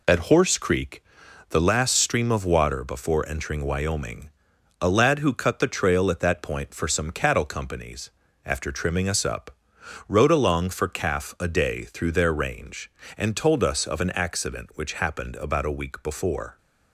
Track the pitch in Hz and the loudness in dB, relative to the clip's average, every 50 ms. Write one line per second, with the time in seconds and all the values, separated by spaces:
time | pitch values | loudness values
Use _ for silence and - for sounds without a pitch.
0 | _ - 90 87 82 - 151 170 185 180 - - - - 76 69 67 - - - | _ 4 4 4 6 6 6 6 6 4 0 -2 0 0 0 0 -2 -8 -12 -20
1 | _ _ _ - - - - - - _ - 80 85 95 107 120 131 127 - - | _ _ _ -20 -20 -20 -20 -20 -14 _ 2 4 4 4 4 4 2 2 2 2
2 | - - - 120 117 120 113 107 92 90 85 80 76 76 69 65 65 67 64 - | 2 2 2 0 2 2 0 0 2 4 4 4 4 2 0 -4 -6 -8 -10 -6
3 | - 82 80 78 - - 78 80 - - 78 73 71 71 69 69 73 78 80 76 | -2 0 0 0 0 -2 -6 -6 -6 -6 -6 -4 -2 -2 -2 -2 -2 -2 -2 -4
4 | 65 58 57 - 71 76 _ _ _ _ _ _ _ _ _ _ - 92 92 110 | -6 -8 -12 -14 -16 -20 _ _ _ _ _ _ _ _ _ _ 0 2 4 4
5 | 117 131 143 147 151 147 113 - - 127 - _ 139 131 - - - 95 90 90 | 4 4 2 2 0 -2 -2 0 -2 -2 0 _ -2 -2 0 0 2 4 4 4
6 | 95 95 82 - - 87 90 - - - 76 71 80 - - - - 78 - - | 4 2 0 2 2 0 0 0 -4 -6 -6 -6 -6 -8 -8 -8 -4 -2 -2 -2
7 | 76 78 - - - 147 139 95 76 - - - 67 65 67 62 58 60 58 - | -2 -6 -4 0 0 2 2 2 0 -2 -6 -8 -8 -8 -10 -12 -12 -14 -14 -16
8 | - - _ _ _ _ _ _ _ - 69 - - 71 67 - - 85 82 92 | -16 -18 _ _ _ _ _ _ _ -6 -6 -4 -4 -8 -8 -4 -4 -2 0 0
9 | 92 98 98 - - 65 55 - _ - - _ _ _ _ _ - - - - | -2 0 -2 -2 -2 -2 -4 -4 _ -16 -20 _ _ _ _ _ -20 -18 -18 -18
10 | - - 95 104 139 147 170 151 120 95 85 85 87 92 - - 101 92 _ - | -8 2 6 6 6 8 6 4 4 4 4 2 0 -2 -2 -2 -4 -4 _ -4
11 | - 82 73 71 - - - _ - 87 82 92 73 64 58 60 - - - - | -2 -2 -2 -4 -6 -8 -8 _ -6 -2 0 0 0 0 -2 -6 -10 -12 -8 -4
12 | 85 85 80 92 87 85 78 73 69 65 60 - - - - - - - _ _ | -2 0 2 2 2 2 2 0 -2 -4 -6 -10 -14 -14 -14 -14 -14 -16 _ _
13 | - - - - - 110 104 - - 156 160 135 85 71 71 - - - - 80 | -20 -20 -8 -4 -2 -2 -2 2 2 2 4 4 2 0 0 -2 -2 -4 -2 -2
14 | 90 90 - 92 87 85 - - - - 64 60 58 - - - 78 - - - | -2 -2 0 -2 -4 -2 -4 -4 -6 -6 -8 -8 -14 -14 -10 -10 -8 -8 -4 -4
15 | 92 80 71 - 62 62 60 52 - 73 78 71 71 76 73 69 71 69 - - | -4 -4 -4 -6 -8 -8 -8 -8 -6 -4 -2 -2 -2 -2 -4 -4 -8 -10 -10 -8
16 | _ 76 73 - - 92 76 65 53 - - _ _ _ _ _ _ _ | _ -8 -6 -2 -2 -2 -2 -2 -6 -10 -14 _ _ _ _ _ _ _